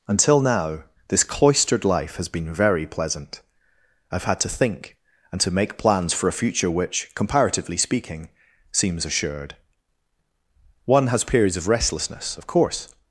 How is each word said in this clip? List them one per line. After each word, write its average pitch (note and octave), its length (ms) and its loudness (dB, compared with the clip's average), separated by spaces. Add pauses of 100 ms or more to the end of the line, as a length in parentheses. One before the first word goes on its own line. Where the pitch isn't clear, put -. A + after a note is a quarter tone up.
Until C#3 340 4
now E2+ 420 -2 (260)
this - 140 2
cloistered - 640 2
life E2 300 0
has E2+ 140 -6
been E2 240 -6
very E2+ 340 2
pleasant. D#2 540 -8 (720)
I've F2+ 120 -4
had - 180 0
to - 80 -2
think - 480 -4 (340)
and F#2 100 -4
to F#2+ 100 0
make F#2+ 260 0
plans F#2 360 2
for - 140 0
a F2 60 0
future A#2 380 -2
which, - 440 -4
comparatively G2+ 600 0
speaking, E2 520 -4 (420)
seems F2 340 -2
assured. D2 500 -6 (1300)
One C3+ 220 4
has A#2+ 160 0
periods G2+ 340 2
of F2 120 -4
restlessness, - 680 -2
of - 100 -16
course. - 460 0 (160)